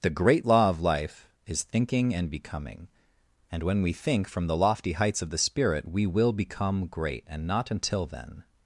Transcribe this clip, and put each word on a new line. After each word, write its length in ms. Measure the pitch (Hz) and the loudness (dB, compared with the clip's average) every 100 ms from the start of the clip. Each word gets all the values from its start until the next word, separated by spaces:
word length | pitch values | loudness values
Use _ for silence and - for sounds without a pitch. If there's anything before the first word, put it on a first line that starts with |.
The 60 | 92 | 0
great 360 | 76 92 160 | 4 4 4
law 240 | 117 113 104 | 6 6 6
of 120 | 82 | 4
life 480 | 85 76 76 - - _ | 2 2 -2 -10 -20 _
is 160 | - 80 | -6 -6
thinking 540 | - 113 120 127 123 | -2 -2 0 2 0
and 140 | 90 85 | 0 -2
becoming; 580 | 76 - 78 71 - 85 _ _ _ _ _ _ | -6 -8 -8 -8 -14 -18 _ _ _ _ _ _
and 100 | - | -4
when 220 | 98 101 | 0 2
we 100 | 90 | 2
think 340 | 85 - 120 95 | 0 0 0 0
from 200 | - 85 | -4 0
the 100 | 82 | 2
lofty 360 | 98 110 95 | 2 2 -4
heights 280 | 85 107 - | 0 0 0
of 80 | 82 | -4
the 80 | 82 | -2
Spirit 500 | - - 123 76 - | -2 0 0 0 -2
we 200 | 92 104 | -2 0
will 260 | 90 120 | 2 2
become 540 | 104 98 - 98 98 87 | 0 -4 -2 -2 -2 -4
great, 360 | - 78 62 - | -4 -4 -4 -8
and 180 | 78 | -8
not 240 | 82 104 123 | -2 -2 -2
until 380 | 107 - 101 85 | -4 -2 -2 -4
then. 360 | 65 58 - - _ | -8 -14 -16 -20 _